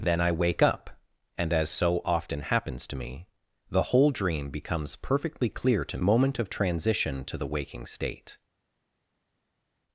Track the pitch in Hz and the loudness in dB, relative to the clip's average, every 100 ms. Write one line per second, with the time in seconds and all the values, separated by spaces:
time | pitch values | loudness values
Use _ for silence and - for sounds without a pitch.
0 | 85 85 87 82 87 85 143 - - - | 2 2 2 2 0 4 2 2 -10 -18
1 | _ _ _ - 82 80 78 - 87 87 | _ _ _ -4 0 2 2 2 2 2
2 | - 85 - 71 71 117 - 65 - 69 | 0 -2 -2 -6 -2 -2 -2 -6 -6 -6
3 | 60 67 90 _ _ _ _ 90 - 123 | -6 -10 -14 _ _ _ _ 0 4 4
4 | 147 135 95 78 71 69 - 82 73 - | 4 2 -2 -2 -4 -8 -4 -2 0 -4
5 | - 139 151 - 120 - 135 104 71 65 | -2 -2 -2 -2 -4 0 0 0 0 0
6 | 90 117 135 135 107 - 95 85 110 107 | 2 4 2 0 -6 -2 -2 2 0 0
7 | 76 67 65 73 69 73 69 60 58 - | -2 -4 -6 -6 -4 -4 -6 -8 -8 -4
8 | 65 52 - - _ _ _ _ _ _ | -4 -6 -14 -16 _ _ _ _ _ _
9 | _ _ _ _ _ _ _ _ _ | _ _ _ _ _ _ _ _ _